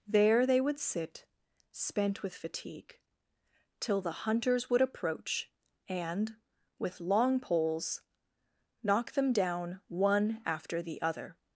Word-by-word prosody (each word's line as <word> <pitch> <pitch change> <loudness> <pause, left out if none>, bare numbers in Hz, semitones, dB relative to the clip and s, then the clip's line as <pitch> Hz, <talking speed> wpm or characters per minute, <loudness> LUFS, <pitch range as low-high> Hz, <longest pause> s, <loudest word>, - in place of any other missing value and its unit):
There 215 +4 +6
they 255 0 +5
would 285 +2 0
sit, 170 - -3 0.5
spent 200 -1 -1
with 190 -2 -4
fatigue, - - -9 0.8
till 200 -4 +1
the 175 -2 -3
hunters 235 +6 +1
would 245 +1 +5
approach, 260 0 -1 0.4
and, 185 +4 -2 0.4
with 180 - -4
long 225 +9 +3
poles, 160 -6 0 0.8
knock 210 +3 +2
them 270 -2 +3
down 180 -3 0
one 205 +4 +2
after 165 +1 -2
the 165 -2 -8
other. 165 0 -3
200 Hz, 120 wpm, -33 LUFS, 175-240 Hz, 0.8 s, There